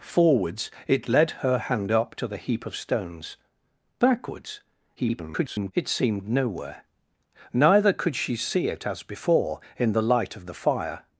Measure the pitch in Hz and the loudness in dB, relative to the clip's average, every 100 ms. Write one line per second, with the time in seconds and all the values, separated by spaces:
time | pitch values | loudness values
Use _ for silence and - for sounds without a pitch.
0 | - - 170 127 85 101 - - - 127 | 0 4 6 4 2 -4 -10 -10 -2 -2
1 | - 127 160 - 131 127 - 117 101 110 | 4 2 2 0 0 0 0 0 2 2
2 | 117 - 113 101 - 117 107 - - 120 | 2 -6 -6 -6 -4 -4 -4 -10 -2 -2
3 | 90 85 78 - _ _ _ _ _ _ | -2 -10 -14 -18 _ _ _ _ _ _
4 | 254 247 - - - - _ _ _ _ | 2 2 -4 -10 -12 -16 _ _ _ _
5 | 117 117 80 80 151 - 98 - - - | -2 -2 -4 -4 -2 -2 -2 -4 -4 0
6 | 123 101 98 127 127 85 71 - _ _ | 0 0 0 0 0 -4 -10 -12 _ _
7 | _ _ _ _ - 120 147 208 202 - | _ _ _ _ -4 4 6 6 4 0
8 | 165 131 - 117 - 180 127 82 - 92 | -2 -2 -4 -4 -2 -2 -2 -4 -6 -6
9 | - 104 - 165 82 - - - 117 107 | -10 -6 2 2 2 -6 -10 -2 2 2
10 | 110 120 98 - 90 85 147 127 82 80 | 2 2 0 -8 -12 -2 -2 0 -4 -8
11 | _ | _